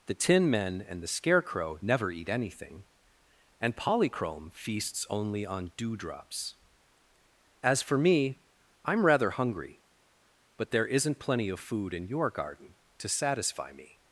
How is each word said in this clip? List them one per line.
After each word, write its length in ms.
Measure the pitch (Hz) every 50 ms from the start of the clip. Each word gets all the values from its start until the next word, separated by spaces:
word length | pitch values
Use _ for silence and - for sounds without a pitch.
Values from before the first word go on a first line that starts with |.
| _
The 80 | - -
tin 360 | - - - 175 185 185 156
men 320 | 120 104 98 92 92 92
and 200 | 104 - 92 87
the 60 | 82
Scarecrow 720 | 85 - - - 160 180 180 170 - - 95 82 80 78 80
never 300 | 92 107 127 131 110 92
eat 180 | 85 82 85 87
anything 560 | 107 123 120 95 - - 78 - 78 90 98 _ _ _ _ _ _ _ _ _ _ _ _ _ _ _
and 160 | 110 117 113
Polychrome 760 | - - - 214 240 202 139 - - 98 82 78 78 78 85
feasts 540 | - - - 117 110 107 - - - - - -
only 340 | 101 104 107 107 104 104 104
on 280 | 95 95 95 90 87 _
dewdrops. 800 | - 117 113 113 101 90 80 73 73 - _ - - - - - _ _ _ _ _ _ _ _ _ _ _ _ _ _ _ _ _ _ _ _ _
As 200 | - 127 139 135
for 160 | - - 147 135
me, 480 | 151 147 143 147 135 135 131 - _ _ _ _ _ _ _ _ -
I'm 200 | - 190 226 208
rather 260 | 165 147 135 117 98
hungry, 500 | - - 127 123 107 80 67 69 - _ _ _ _ _ _ _ _ _ _ _ _ _ _ _ _
but 140 | - 113 -
there 160 | - 113 113
isn't 320 | - 123 139 135 151 143 -
plenty 300 | - - 131 120 110 95
of 120 | 92 -
food 320 | - - 120 107 101 92
in 140 | 87 85 87
your 240 | 92 127 156 165 120
garden 460 | - - 76 73 71 - 73 76 - _ _ _ _ _
to 100 | - 101
satisfy 640 | - - 147 143 139 110 98 - - - 67 69
me." 280 | 69 69 73 - - _ _ _